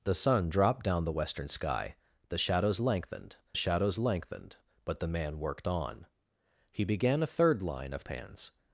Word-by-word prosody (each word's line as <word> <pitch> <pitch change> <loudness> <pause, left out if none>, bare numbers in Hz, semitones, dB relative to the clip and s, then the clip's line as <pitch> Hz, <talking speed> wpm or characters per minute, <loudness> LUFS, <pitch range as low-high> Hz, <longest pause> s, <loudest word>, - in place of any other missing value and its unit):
The 95 - +1
sun 120 -11 +4
dropped 105 +8 +4
down 85 -4 +1
the 85 - 0
western 75 -1 -3
sky, - - -3 0.3
the - - -2
shadows 100 +4 +3
lengthened 115 -7 -2 0.2
shadows 95 +3 +2
lengthened, 115 -7 -3 0.3
but - - -4
the 85 - -3
man 80 -2 -3
worked 75 +3 -4
on. 85 -6 -4 0.6
He 105 - -1
began 125 - +2
a 155 - 0
third 165 -10 +5
line 70 -5 -5
of 70 - -7
pans. - - -8
90 Hz, 165 wpm, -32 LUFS, 85-115 Hz, 0.6 s, third